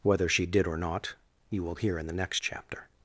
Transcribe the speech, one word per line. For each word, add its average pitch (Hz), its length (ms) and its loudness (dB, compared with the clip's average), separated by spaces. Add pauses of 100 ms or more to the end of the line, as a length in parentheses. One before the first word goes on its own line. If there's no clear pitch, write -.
Whether 98 240 4
she 90 180 2
did 90 220 4
or 82 100 -2
not, 85 380 -4 (360)
you 98 120 -2
will 85 120 -4
hear 92 240 0
in 78 80 -6
the 82 60 -6
next 92 280 -2
chapter. - 500 -8 (160)